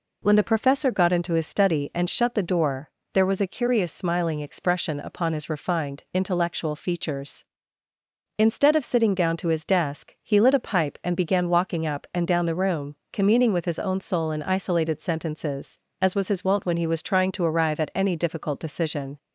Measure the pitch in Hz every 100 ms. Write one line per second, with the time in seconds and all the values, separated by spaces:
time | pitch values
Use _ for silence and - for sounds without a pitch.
0 | _ _ 208 208 208 226 254 277 254 214
1 | 175 180 175 165 160 - 196 156 143 -
2 | 180 - 240 220 170 175 151 135 - _
3 | _ 190 190 190 196 - 240 240 175 -
4 | 180 175 170 151 147 - - 180 - 143
5 | 156 - 165 156 - 156 - 170 143 139
6 | _ 185 185 175 170 - 160 151 - 175
7 | - 139 139 - _ _ _ _ _ _
8 | _ _ _ - 220 - 285 302 - 240
9 | 220 190 165 165 170 160 - 185 147 143
10 | - _ - 202 240 269 - 190 143 -
11 | 185 175 170 185 175 175 185 165 160 143
12 | - 175 170 175 170 165 190 160 143 -
13 | _ - 196 240 240 180 175 - 185 190
14 | - 175 160 151 170 190 - 170 160 156
15 | - 160 160 151 156 139 - - _ _
16 | 190 202 190 196 185 196 180 170 165 165
17 | - 190 185 - 170 165 160 151 151 -
18 | 196 170 165 - - 143 156 - 160 151
19 | 135 147 _